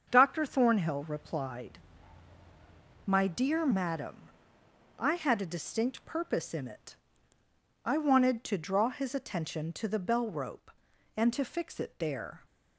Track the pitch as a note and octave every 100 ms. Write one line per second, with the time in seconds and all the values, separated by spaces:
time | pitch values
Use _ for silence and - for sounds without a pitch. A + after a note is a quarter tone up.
0 | _ B3+ C4+ - D4+ - A#3+ A3 E3 C#3+
1 | D#3 D3+ - D#3 C3+ B2 A2+ - - -
2 | - - - - - - - - - -
3 | - F#3+ G3 E3 C4 D#4+ D#4 F#3+ F3+ D#3+
4 | A2 - - - _ _ _ _ _ -
5 | B3+ F4 D4+ A3 F3+ E3+ - - A#3+ -
6 | - D#4+ E4+ F#3+ - D#3 B2+ A2 - -
7 | _ _ _ _ _ _ _ _ - D4+
8 | D4 C4 B3+ A#3 - F#3 D#3+ G3 A#3 -
9 | C4+ C4+ - F3+ D#3 D#3+ D#3+ - G#3+ G3+
10 | F3+ A#3+ A#3 D#3 B2+ - - _ _ _
11 | _ - A#3 C4 C4+ - E4+ - - _
12 | D#3 C3 E2+ - - _ _